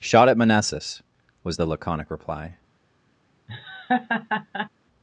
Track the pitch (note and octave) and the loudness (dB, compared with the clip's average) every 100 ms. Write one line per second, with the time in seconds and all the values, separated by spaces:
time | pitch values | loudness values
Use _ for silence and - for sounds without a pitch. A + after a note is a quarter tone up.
0 | - A#2 B2 A#2 A2+ G#2+ - - - - | 6 6 6 6 4 4 0 -6 -10 -16
1 | _ _ _ _ F2+ D#2+ E2 D#2 - D#2+ | _ _ _ _ -10 -2 -2 -2 -4 -6
2 | D#2+ D#2 - D2+ D#2+ E2+ _ _ _ _ | -6 -12 -10 -10 -12 -16 _ _ _ _
3 | _ _ _ _ - - - - - B3 | _ _ _ _ -20 -20 -18 -20 -4 -4
4 | - A3+ - A3 - G3 G#3+ _ _ _ | -2 -8 -4 -8 -8 -12 -12 _ _ _